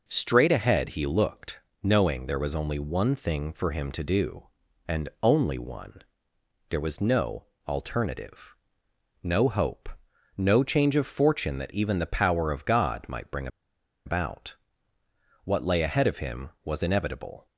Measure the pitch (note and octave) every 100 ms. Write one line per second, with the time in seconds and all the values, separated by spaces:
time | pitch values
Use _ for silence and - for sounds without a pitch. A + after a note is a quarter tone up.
0 | _ - - A#2+ D#3+ C#3 A#2+ F2 - -
1 | C#2+ F2+ G2+ - - - _ _ G2 G#2+
2 | F2+ C2 B1+ C#2 D2 D#2 D2+ D2 D2 F2
3 | A2+ C#3 - D2+ D2+ - F2 D2+ C#2 C2+
4 | D2+ G2 F2 - - _ _ _ - D#2+
5 | D2 _ A2 D#3 G2 C2 A#1+ A1 G1+ -
6 | _ _ _ _ _ _ _ D#2 D#2 -
7 | G2+ B2 A#1+ G#1+ _ _ - C#2+ - A#2+
8 | G#2 A#1+ G#1+ - - _ _ _ _ _
9 | _ _ F2+ F2 B2+ G2+ C#2+ - - -
10 | _ _ _ - F#2+ A2 C3+ D3+ C#3+ D3
11 | C3 - D3 D3+ D#2 C2+ C#2 G#2 G#2 F#2+
12 | E2 - F#2+ E2+ D#2 C#2+ - A#2 D#2 A1+
13 | - B1 - C#2+ C2+ _ _ _ _ _
14 | - F2 D2 - - - _ _ _ _
15 | _ _ _ _ - F#2+ C#2+ F2 D#2 C#3
16 | B2 - C2+ A#1+ C2+ _ - D2+ E2+ G2
17 | C#2+ - - - _